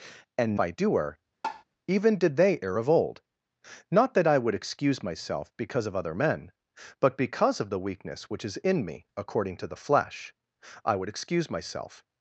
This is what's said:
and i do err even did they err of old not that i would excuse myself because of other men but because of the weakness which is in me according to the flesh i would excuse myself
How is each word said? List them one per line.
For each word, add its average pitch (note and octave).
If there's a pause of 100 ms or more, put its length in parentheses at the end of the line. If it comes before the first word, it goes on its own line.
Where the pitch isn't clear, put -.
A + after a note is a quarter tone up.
(340)
and A2
i F2
do F3
err D2+ (680)
even G#3
did E3
they F3
err F#2+
of A#2
old G#2+ (680)
not A#3
that F3+
i D3+
would A#2
excuse -
myself D#2+
because A2+
of F#2+
other E2+
men G2+ (500)
but C3+
because A3
of G#2
the G2+
weakness F#2
which -
is G2+
in G#2+
me D2+ (100)
according G2+
to G2
the F2
flesh - (500)
i G#2+
would F#2+
excuse E3+
myself - (160)